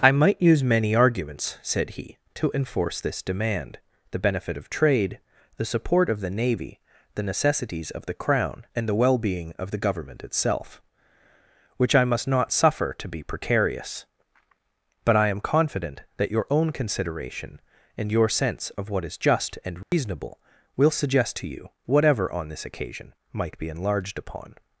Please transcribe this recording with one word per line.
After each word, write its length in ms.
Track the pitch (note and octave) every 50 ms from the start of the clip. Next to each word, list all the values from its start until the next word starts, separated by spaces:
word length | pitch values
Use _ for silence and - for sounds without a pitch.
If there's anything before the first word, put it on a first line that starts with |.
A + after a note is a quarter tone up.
| -
"I 80 | C3
might 300 | C#3 C#3+ D3+ F#3+ G3+ _
use 220 | F3+ E3+ D#3+ D3 C3+
many 320 | B2+ A#2 A2+ A2 G#2+ G#2+
arguments," 640 | A2+ B2 B2+ A#2 G2 D#2 D2 D2 C#2 - - - -
said 300 | - - - G2 D#2+ -
he, 260 | - - - - - _ _ _ _
"to 180 | - - - -
enforce 460 | C3+ C3+ - - G2 F2 E2+ - -
this 200 | - D#2 - -
demand; 560 | - - F#2 F#2+ A2 A2+ G#2 E2+ C#2 A1+ - - _ _ _ _ _ _
the 80 | -
benefit 400 | F#2+ A2 G2+ F#2+ F#2 - - D#2+
of 100 | D2 D2
trade, 520 | - - - D#3 D3+ C#3 A#2 G2+ F2+ - - _ _ _ _ _ _ _
the 80 | - -
support 440 | - - A#2 _ - F3 F3+ F3+ -
of 120 | A2+ G2+
the 100 | G2+ F2+
navy, 500 | F#2+ G#2+ A#2+ B2 A#2 F2 D2+ A#1 - _ _ _ _ _ _ _ _
the 80 | -
necessities 720 | G#2 G2 F#2 - - C#3+ D3 - B2 A2 F2+ E2 D#2+ -
of 160 | - - -
the 80 | - F2
crown, 500 | _ - - C#3+ B2+ G2 D2 - - - _ _
and 140 | A#2 A2+ G#2+
the 60 | G#2
well 240 | G#2+ A#2+ C3 C3 A#2+
being 340 | G#2+ G2+ F#2 F2+ E2 D#2+ - -
of 100 | F#2 F#2+
the 80 | -
government 460 | G#2 - G2+ F#2 F2 D2 C#2 B1 - -
itself, 580 | - - - - B2 - - - - - - _ _ _ _ _ _ _ _ _ _ _ _ _ _ _ _ _ _ _
which 160 | _ B2+ A#2+ -
I 100 | C3 B2
must 240 | B2 A#2+ A2+ -
not 240 | C3+ C3+ B2+ B2 -
suffer 420 | - - - D#3 - - F#2 C#2 B1+
to 140 | - -
be 140 | - - D#2+
precarious, 840 | D2 - - D#2+ - - A#2+ A2+ G#2 E2 B1+ - - - - - - _ _ _ _ _ _ _ _ _ _ _ _ _ _ _ _ _ _ _ _
but 100 | A#2+ A2
I 120 | G#2+ G#2+
am 120 | G#2 G2 G2+
confident, 640 | - - - D#3+ E3 D3 - F#2+ E2 D2+ C#2 - - _ _
that 140 | - G2+ -
your 160 | G#2+ A2 - _
own 220 | C#3+ D#3 E3 D#3+
consideration, 880 | D3 - A#2 G#2+ - - F#2 F2 D#2+ D#2+ C2+ B1+ - - - - - - _ _ _ _ _ _ _
and 160 | - G#2+ G#2
your 160 | G#2 A2+ A2+
sense 440 | A2 - - C#3 B2 - - - -
of 180 | - - G2+ G#2
what 160 | G2+ F#2+ E2
is 140 | D#2 - -
just 400 | - C#3+ B2+ - - - - - -
and 140 | F#2+ E2+
reasonable, 640 | F2 - _ F3 D#3+ C3 G#2+ F2+ C#2+ - - - _ _ _ _ _ _ _ _
will 160 | - C#3 D#3
suggest 440 | - - - C3+ C3 C3+ A#2+ - -
to 100 | - -
you 220 | D#2 C2+ - - - _ _ _
whatever 460 | - C3 D3 D3+ D3+ C#3 A2 F#2+ -
on 180 | - F2 D#2+ D2+
this 160 | D#2 - -
occasion 480 | - - - C2+ A#1+ - - - - _ _ _ _ -
might 220 | G#2+ F2+ D#2+ - -
be 100 | D#2 D#2+
enlarged 480 | D2+ E2 F#2 G2+ G#2 G2+ F#2 G2 -
upon. 380 | - - - - - - - A#2+ - _ _ _ _